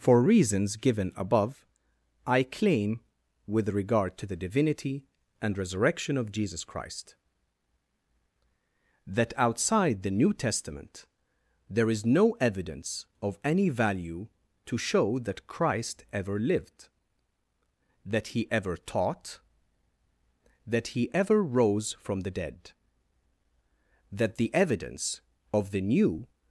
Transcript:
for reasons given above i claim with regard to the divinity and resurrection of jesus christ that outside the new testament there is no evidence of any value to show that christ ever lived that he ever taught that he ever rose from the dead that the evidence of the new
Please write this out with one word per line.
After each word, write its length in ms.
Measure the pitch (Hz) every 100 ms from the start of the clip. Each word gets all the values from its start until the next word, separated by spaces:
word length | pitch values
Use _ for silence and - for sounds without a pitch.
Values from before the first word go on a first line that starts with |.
for 180 | - 120
reasons 580 | 135 226 120 98 101 107
given 340 | 135 107 92
above 520 | - 98 117 107 - _ _ _ _ _ _
i 160 | - 127
claim 600 | 127 - 214 135 104 117 _ _ _ _
with 240 | - 107 104
regard 480 | 101 95 110 92 -
to 80 |
the 100 | 101
divinity 720 | 90 90 117 156 143 139 135 _ _ _ _
and 160 | 107
resurrection 640 | 98 92 92 131 170 - 139
of 140 | 110
jesus 320 | 104 101 87
christ 540 | - - - - - _ _ _ _ _ _ _ _ _ _ _ _ _ _ _ _ _ _ _
that 260 | - 98 117 -
outside 640 | 120 117 - 220 175 101
the 80 | 98
new 240 | 98 185
testament 720 | - 117 - - 71 - - - _ _ _ _ _ _
there 180 | 101 113
is 160 | 110
no 280 | 113 147 226 -
evidence 640 | 127 95 87 69 - - - _
of 160 | 104 95
any 260 | 143 180 196
value 600 | 120 110 95 82 82 110 _ _ _
to 120 | - 117
show 420 | - 202 107 127
that 260 | 117 -
christ 600 | - - 165 110 117 - -
ever 280 | 104 95 104
lived 500 | 123 165 - _ - _ _ _ _ _ _ _ _ _ _ _
that 260 | 98 107 -
he 180 | 117 -
ever 280 | 110 95 82
taught 640 | - 104 90 - - - _ _ _ _ _ _ _ _ _ _ _ _
that 320 | - 113 - 123
he 160 | 117
ever 300 | 170 196 214
rose 520 | 175 123 113 104 107 -
from 200 | - 98
the 100 | 95
dead 400 | 92 80 60 - _ _ _ _ _ _ _ _ _ _ _ _ _ _
that 260 | 101 110 -
the 140 | 113
evidence 680 | 170 190 101 62 62 - - _ _ _
of 160 | 107 98
the 120 | 98
new 460 | 95 156 196 85 123 _ _